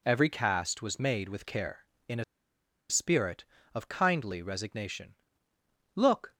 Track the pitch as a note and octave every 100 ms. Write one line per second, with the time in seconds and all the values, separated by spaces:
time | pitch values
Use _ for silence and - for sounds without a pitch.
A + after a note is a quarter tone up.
0 | B2 A#2+ D#3 - A2+ F#2 F2 - G#2+ -
1 | C3+ A2+ F#2+ G2+ - A2 E2+ - _ _
2 | - A#2+ A#2 _ _ _ _ _ _ -
3 | - E3 F#2 E2 - _ _ A#2 - -
4 | F#3 E3+ G#2+ F2+ F2 F#2+ G#2 A2+ G2+ -
5 | - _ _ _ _ _ _ _ _ -
6 | C4+ A3+ -